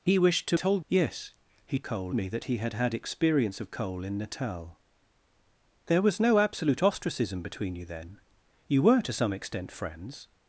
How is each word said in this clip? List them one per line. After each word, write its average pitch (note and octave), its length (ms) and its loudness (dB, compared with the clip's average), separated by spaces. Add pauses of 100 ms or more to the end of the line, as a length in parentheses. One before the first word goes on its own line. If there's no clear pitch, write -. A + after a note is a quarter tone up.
"He F#3+ 140 4
wished F3+ 320 4
to E3+ 80 4
told?" F#3 340 2
"Yes. - 460 0 (340)
He C3+ 140 -2
coal F#2+ 340 -4
me F#2+ 140 0
that G#2+ 160 -4
he B2 120 0
had A2+ 160 -2
had A2+ 220 0
experience C3+ 640 0
of G#2 80 -6
coal F#2 340 -4
in G2+ 140 -2
Natal." F#2+ 600 -6 (1040)
"There E3+ 160 2
was G3+ 180 2
no A3 200 4
absolute D#3+ 420 2
ostracism A2+ 640 0
between F#2 320 -6
you F2 100 -8
then? E2+ 340 -12 (480)
You C3+ 140 4
were A3+ 220 6
to A#2+ 100 -4
some G#2+ 200 0
extent F#2 380 -6
friends?" E2+ 580 -10 (200)